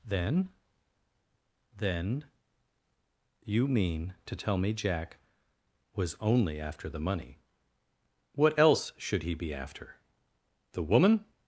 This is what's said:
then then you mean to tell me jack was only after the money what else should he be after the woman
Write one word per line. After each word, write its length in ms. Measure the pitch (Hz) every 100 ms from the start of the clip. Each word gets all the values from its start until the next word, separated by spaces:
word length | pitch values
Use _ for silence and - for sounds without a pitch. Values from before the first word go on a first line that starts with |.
then 440 | 110 95 87 170 185 _ _ _ _ _ _ _ _ _ _ _ _ 101
then 480 | 101 87 90 135 - _ _ _ _ _ _ _ _ _ _ _
you 240 | 110 107 139
mean 460 | 120 90 80 90 -
to 100 | -
tell 220 | - - 95
me 160 | 98
jack 440 | 110 101 82 82 - _ _ _ _ _ _ _
was 200 | - 87 -
only 400 | 107 123 90 76
after 300 | 76 76 80
the 100 | 82
money 400 | 82 95 - - _ _ _ _ _ _ _ _ _
what 260 | - 151 151
else 340 | 156 131 - -
should 260 | - 98
he 100 | 82
be 200 | 80 80
after 440 | 69 67 - - - _ _ _ _ _ _ _
the 100 | -
woman 420 | 80 117 190 220 - _